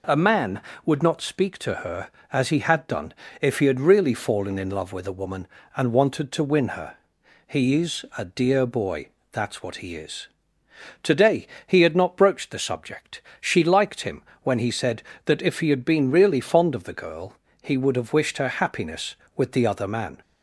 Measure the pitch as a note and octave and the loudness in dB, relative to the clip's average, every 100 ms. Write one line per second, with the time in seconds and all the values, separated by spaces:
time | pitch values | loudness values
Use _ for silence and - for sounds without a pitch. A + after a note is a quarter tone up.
0 | - D3 F#3+ A3 A2 G2 - - - D3 | 0 2 2 2 -2 -6 -12 -8 -2 2
1 | E3 D#3 - - F#3+ - - F#2+ F2+ F2 | 2 0 -8 -4 -4 -4 -8 -6 -8 -10
2 | - _ _ C3 B2+ D3+ - D#3+ - - | -12 _ _ -2 0 0 2 0 0 -8
3 | D2+ - - - C#3+ - C#3 C3 D3+ G3+ | -8 -16 -20 -4 -2 2 2 4 6 6
4 | D#3+ A2 - G#2 G2+ G2 F#2+ G2 F2+ F#2 | 4 -2 -2 -2 -2 -4 -4 -4 -6 -8
5 | F#2 F#2+ F#2+ F#2+ F#2+ - _ - B2+ A#2 | -8 -8 -8 -8 -10 -20 _ -4 2 2
6 | C#3 - C#3+ - C#3+ D3 A#2+ F#2 D2+ - | 2 0 -6 -4 0 0 0 -6 -12 -16
7 | _ _ _ _ _ D3 B2+ C#3+ E3+ - | _ _ _ _ _ -2 0 0 -2 -8
8 | - - F#2 - B2 C3+ B2 B2 F#2+ D#2 | -10 -12 -10 -2 0 2 0 -2 -4 -6
9 | - _ _ - G#2 - F#2 - F#2 E2 | -10 _ _ -6 -6 -8 -12 -12 -12 -12
10 | D#2 - - _ _ _ _ - - - | -12 -16 -16 _ _ _ _ -20 -20 -10
11 | - D3+ G#3+ D3 - - - F#3 E3+ E3 | -2 4 4 4 -6 -20 2 4 6 4
12 | F3+ - G3 - - - - D#2+ - - | 2 4 4 4 -10 -8 -6 -8 -10 -18
13 | _ - - - - F3+ D#3+ F#3+ G#3 - | _ -20 -20 -10 0 2 6 4 2 -4
14 | - D2 _ _ C#3 B2 A#2+ - B2+ A2 | -10 -10 _ _ -2 0 -2 -2 -4 -4
15 | - - - D3+ F3+ - D#3+ C#3 C#3 D#3+ | -12 -10 -2 0 0 -2 0 0 2 2
16 | C3 D#3+ G3+ C#3 - E3+ E3+ B2 - - | 4 6 6 4 4 4 4 -2 -8 -12
17 | E2 D#2+ F#2+ _ _ _ - C3+ C3+ B2+ | -12 -12 -14 _ _ _ -4 0 2 0
18 | A#2 D#3 - - C3 - F3+ - E2 D#2+ | 0 0 0 -4 -6 -2 -4 -2 -8 -8
19 | - - _ - C3+ C3 A2+ G2 G2 A2+ | -12 -14 _ -4 -2 0 0 -2 -6 -6
20 | F#2 C#2 _ _ | -8 -12 _ _